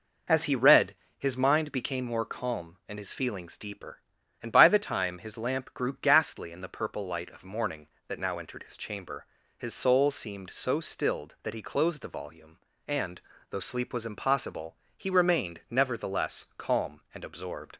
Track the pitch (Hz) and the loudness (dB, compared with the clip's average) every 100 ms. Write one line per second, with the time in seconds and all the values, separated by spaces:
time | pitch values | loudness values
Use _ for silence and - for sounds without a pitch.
0 | _ _ - 160 - 131 131 139 95 - | _ _ 2 2 4 6 10 10 6 -6
1 | _ _ 139 123 135 151 156 131 - 131 | _ _ -2 2 4 4 2 -4 -4 -4
2 | 123 117 110 - 127 110 85 87 - 104 | -2 -2 -2 -4 -2 -2 -6 -16 -10 -10
3 | 98 - 127 101 85 - 104 101 78 - | -8 -4 -2 -2 -8 -10 -10 -8 -12 -14
4 | _ _ _ _ 117 123 165 202 - 113 | _ _ _ _ 2 8 8 6 0 -2
5 | 92 90 107 107 117 131 - - 127 139 | -2 -4 -10 -4 -4 -4 -6 -4 -4 0
6 | 139 147 156 - 85 87 92 - 110 107 | 4 4 4 -8 -10 -8 -10 -6 -4 -4
7 | 95 87 87 82 92 107 107 78 73 _ | -4 -4 -6 -12 -8 -4 -4 -4 -14 _
8 | _ 95 92 87 82 - - - - 104 | _ -4 -2 -4 -8 -12 -16 -14 -8 -8
9 | 90 73 - _ _ _ 120 - 127 131 | -6 -10 -12 _ _ _ -8 0 4 6
10 | 143 - 110 101 92 - - 151 - - | 4 0 -8 -8 -10 -6 -2 -2 -4 -2
11 | 139 87 76 - 110 113 - 139 165 151 | 0 0 -6 -10 -8 -8 -4 0 0 -2
12 | - 73 73 80 78 85 _ _ - 143 | -8 -8 -10 -14 -20 -20 _ _ -4 -2
13 | 90 90 _ - _ 98 - 127 123 123 | -2 -8 _ -20 _ -8 -4 -4 -4 -4
14 | 110 104 135 139 104 85 82 _ _ _ | -6 -4 0 0 -2 -8 -10 _ _ _
15 | 190 185 175 170 90 85 _ 120 135 117 | 0 4 4 2 -2 -10 _ 0 0 0
16 | 101 95 80 - - - - 123 82 73 | -2 0 -2 -4 -12 -10 0 0 0 -8
17 | _ 95 85 78 90 80 76 | _ -12 -10 -8 -6 -6 -8